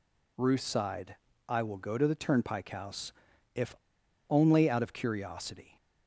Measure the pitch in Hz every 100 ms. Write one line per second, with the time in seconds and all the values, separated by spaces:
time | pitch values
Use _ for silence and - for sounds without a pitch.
0 | _ _ _ - 127 131 - 120 101 92
1 | 92 - _ _ - 120 113 98 104 113
2 | 147 156 - 131 - 104 - 98 101 -
3 | - _ _ _ _ - 123 - _ _
4 | _ _ _ 147 160 156 156 120 117 -
5 | 120 107 98 85 - 98 - _ _ _